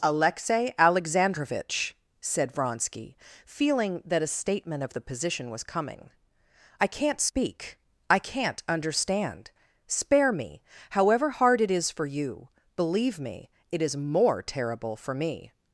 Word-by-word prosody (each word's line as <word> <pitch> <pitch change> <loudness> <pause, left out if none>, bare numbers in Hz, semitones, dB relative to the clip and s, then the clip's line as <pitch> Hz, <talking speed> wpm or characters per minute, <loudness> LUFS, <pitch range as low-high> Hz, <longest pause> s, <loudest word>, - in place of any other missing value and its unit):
"Alexey 170 +11 +2
Alexandrovitch," 170 -1 +3 0.2
said - - -1
Vronsky, - - -3 0.3
feeling 240 - 0
that 170 -3 +1
a 155 - -1
statement 160 -2 -3
of 130 - -7
the 125 - -6
position 130 +2 -4
was 110 0 -7
coming, - - -7 0.7
"I 200 - +5
can't 290 +8 -1
speak, 260 - -1 0.3
I 195 - +7
can't 235 +5 -3
understand. 165 +5 -1 0.4
Spare 280 -2 +4
me! 125 - -7 0.3
However 225 +10 +4
hard 250 -2 +5
it 215 -3 +3
is 175 -3 +2
for 160 - -4
you, 140 -4 -6 0.3
believe 195 +7 0
me, 135 - -10 0.2
it 175 -1 -3
is 145 -3 0
more 145 +11 +3
terrible 115 -4 -5
for 135 +5 -7
me." 155 +1 -5
170 Hz, 135 wpm, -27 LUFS, 145-215 Hz, 0.7 s, I